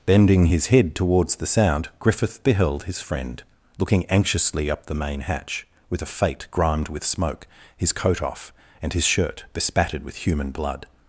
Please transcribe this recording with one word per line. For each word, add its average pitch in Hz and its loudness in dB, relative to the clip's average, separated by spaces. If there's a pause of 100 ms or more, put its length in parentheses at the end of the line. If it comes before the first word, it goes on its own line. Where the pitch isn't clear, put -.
Bending 95 6
his 82 2
head 107 4
towards 90 2
the - -8
sound, 80 0 (100)
Griffith - 0
beheld 90 0
his - -10
friend, 64 -8 (340)
looking 92 0
anxiously 82 0
up - -6
the 78 -6
main 73 -4
hatch, - -8 (220)
with 87 -4
a 78 -6
fate - -4
grimed 78 0
with 76 -8
smoke, - -4 (280)
his - -2
coat 90 0
off, - -8 (280)
and 78 -4
his 85 -2
shirt - -2
bespattered - -2
with - -14
human 71 -2
blood. 69 -6 (200)